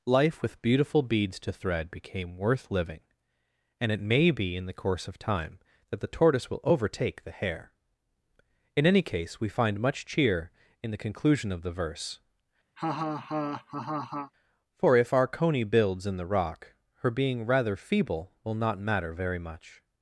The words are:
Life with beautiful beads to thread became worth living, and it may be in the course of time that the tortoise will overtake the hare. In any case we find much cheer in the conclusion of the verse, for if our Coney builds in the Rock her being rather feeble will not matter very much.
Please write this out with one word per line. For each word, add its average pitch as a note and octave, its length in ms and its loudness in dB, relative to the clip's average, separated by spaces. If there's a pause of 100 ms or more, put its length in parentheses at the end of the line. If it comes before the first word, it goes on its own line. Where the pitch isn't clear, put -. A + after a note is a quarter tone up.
Life C3+ 340 4
with - 220 -4
beautiful C3+ 400 4
beads G#2+ 380 0
to G#2+ 100 -6
thread E2+ 400 -4
became F2+ 480 -10
worth A#2 320 0
living, E2 300 -2 (800)
and A#2 120 0
it G2+ 100 -2
may B2+ 300 4
be F#2+ 240 -2
in F#2 100 -6
the F#2 80 -8
course - 340 -2
of G2 120 -12
time G2 400 -2 (320)
that G2+ 80 -6
the - 80 -6
tortoise D3+ 420 2
will - 140 -6
overtake A#2+ 600 0
the - 60 -14
hare. E2+ 420 -6 (1040)
In D3 120 4
any F#3+ 160 6
case - 360 -4
we A2 80 0
find G#2 320 0
much B2 280 -2
cheer G2 420 2 (320)
in A#2 80 -6
the G#2+ 80 -6
conclusion A2+ 540 0
of F2 100 -6
the F2 100 -4
verse, - 480 -6 (2500)
for C#3+ 200 6
if A#2+ 180 4
our C3 120 4
Coney D3+ 360 0
builds G2+ 420 2
in G2 120 -2
the F2 100 -4
Rock F2 480 -2 (220)
her - 120 -2
being B2 380 -2
rather A#2+ 280 2
feeble F#2+ 560 -2 (140)
will A2 100 -2
not A2 240 0
matter G2 360 -2
very F2+ 240 -2
much. E2 440 -14 (200)